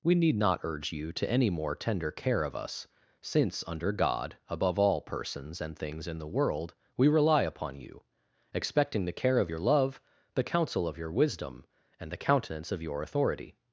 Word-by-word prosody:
We 175 +2 +6
need 165 -5 +5
not 105 -4 +3
urge 75 -2 -3
you 80 0 -5
to - - -2
any 120 0 +4
more 75 -4 -2
tender 90 -9 -2
care - - 0
of - - -5
us, - - -6 0.3
since, - - +1
under 85 +4 -2
God, 105 - 0
above 90 0 0
all 100 -1 +4
persons 75 +5 -7
and 80 0 -6
things 75 +1 -6
in 80 -1 -5
the 80 -1 -8
world, - - -1 0.2
we 130 - +7
rely 155 0 +6
upon 70 -3 -5
you, 65 - -15 0.5
expecting 130 -10 +1
the 90 - -2
care 130 +8 +2
of 90 -8 +2
your 80 0 -4
love, 135 - +3 0.3
the 130 - +2
counsel 160 - 0
of - - -5
your 80 -1 -6
wisdom, 80 - 0 0.3
and - - -10
the - - -4
countenance 80 +3 +1
of 95 -5 -3
your 75 -3 -4
authority. - - -1
90 Hz, 190 wpm, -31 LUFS, 80-130 Hz, 0.5 s, we